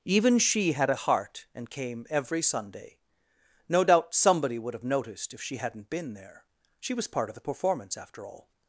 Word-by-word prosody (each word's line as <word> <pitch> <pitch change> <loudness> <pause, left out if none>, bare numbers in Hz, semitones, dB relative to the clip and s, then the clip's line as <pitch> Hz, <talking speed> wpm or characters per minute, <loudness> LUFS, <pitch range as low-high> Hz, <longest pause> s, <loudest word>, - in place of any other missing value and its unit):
Even 230 +6 +5
she 210 -6 +4
had 135 -2 +1
a 135 - +3
heart - - -1
and 120 -1 -12
came 120 -4 -8
every 155 +2 -2
Sunday. 105 -10 -2 0.7
No 180 +3 +4
doubt 170 -2 +5
somebody 155 - +4
would 120 +1 -7
have 115 +1 -11
noticed 125 -6 -4
if - - -14
she - - -6
hadn't 105 -1 -8
been 160 -8 -6
there; 95 -1 -20 0.3
she 255 - -4
was 230 -3 -3
part - - -3
of 110 - -14
the 120 - -17
performance 145 - -3
after - - -15
all. - - -18
140 Hz, 195 wpm, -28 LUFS, 120-180 Hz, 0.7 s, Even